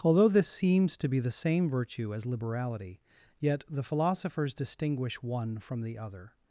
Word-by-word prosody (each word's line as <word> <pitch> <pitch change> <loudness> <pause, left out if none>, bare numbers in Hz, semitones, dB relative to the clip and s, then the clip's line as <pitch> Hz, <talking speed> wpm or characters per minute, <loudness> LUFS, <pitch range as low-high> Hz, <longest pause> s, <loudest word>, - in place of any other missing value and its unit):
Although 180 +7 +8
this 205 -1 +6
seems 185 -2 +3
to 150 - -1
be 135 0 +2
the 125 -1 -1
same 165 +7 +1
virtue 120 -4 -3
as 110 +2 -7
liberality, 115 -5 -5 0.4
yet 145 -2 +1
the 140 -3 -3
philosophers 155 0 -1
distinguish 140 -3 -3
one 120 -3 -4
from 115 +4 -7
the 115 0 -7
other. 105 -1 -12
130 Hz, 165 wpm, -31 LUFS, 115-160 Hz, 0.4 s, Although